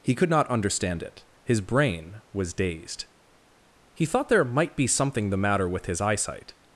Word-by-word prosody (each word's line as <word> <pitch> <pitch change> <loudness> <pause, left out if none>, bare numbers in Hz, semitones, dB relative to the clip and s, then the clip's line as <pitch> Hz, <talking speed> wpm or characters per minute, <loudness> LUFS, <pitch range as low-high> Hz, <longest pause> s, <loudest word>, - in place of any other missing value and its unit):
He 130 - +1
could 185 +4 +2
not 155 -3 +4
understand 100 -7 -1
it; - - -15 0.2
his 120 -4 +1
brain 105 - 0
was 95 -4 -4
dazed. 85 -4 -5 0.9
He 165 - 0
thought 250 - -1
there - - +6
might 150 +5 0
be 140 -4 +1
something 120 -5 +2
the 100 - -1
matter 100 -1 +2
with 90 +1 -5
his 90 0 -3
eyesight. 105 0 -2
105 Hz, 180 wpm, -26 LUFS, 95-135 Hz, 0.9 s, there